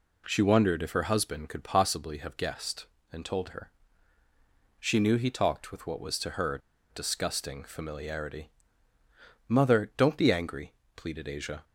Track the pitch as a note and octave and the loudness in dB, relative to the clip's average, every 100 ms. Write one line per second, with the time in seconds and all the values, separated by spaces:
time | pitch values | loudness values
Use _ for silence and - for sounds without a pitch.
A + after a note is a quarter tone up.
0 | _ _ - - G2 A2 G2+ E2 E2 F2+ | _ _ -4 2 6 8 6 2 0 -2
1 | E2+ G#2+ - D2 D#2 - - F#2+ F#2+ E2+ | 2 0 0 -6 -8 -10 2 2 2 -2
2 | D#2+ D2+ E2+ - E2 - - - - _ | -6 -10 -10 -6 -6 -6 -10 -10 -14 _
3 | _ E2 E2+ G2 F2+ - - _ _ _ | _ -12 -4 -4 -4 -10 -14 _ _ _
4 | _ _ _ _ _ _ _ _ - A2+ | _ _ _ _ _ _ _ _ 0 2
5 | G#2 A#2 B2 - F#2 - - - - D#2 | 4 2 0 2 2 2 -10 -12 -8 -8
6 | D#2 - - - E2 - _ _ _ - | -6 -6 -6 -2 -2 -4 _ _ _ -8
7 | - - F2 - D2+ C#2 C2 - D#2 D2 | -6 -2 -2 -4 -6 -12 -12 -10 -8 -8
8 | D2+ D#2 D2+ D2+ D2 _ _ _ _ _ | -6 -6 -6 -10 -14 _ _ _ _ _
9 | _ _ - _ _ A#2+ C3+ A2+ G#2 - | _ _ -20 _ _ 4 6 4 4 2
10 | C3+ - C3+ F2 E2+ C#2+ E2+ _ _ - | 2 6 4 4 -2 -8 -12 _ _ -10
11 | E2+ D#2 D2 C#2+ D2 D2+ _ | -8 -8 -8 -8 -8 -10 _